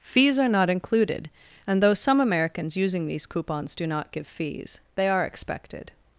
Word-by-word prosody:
Fees 270 +1 +4
are 260 -2 +3
not 190 -4 +3
included, 195 -1 0 0.4
and 195 +1 +2
though 205 0 +7
some 270 +7 +4
Americans 165 - 0
using 185 -3 0
these 150 - -3
coupons 150 -4 -5
do 170 - -4
not 150 -2 -5
give 155 -2 -9
fees, 155 -3 -8 0.2
they 195 0 +1
are 190 -2 +2
expected. - - -8
185 Hz, 175 wpm, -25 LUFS, 160-205 Hz, 0.4 s, though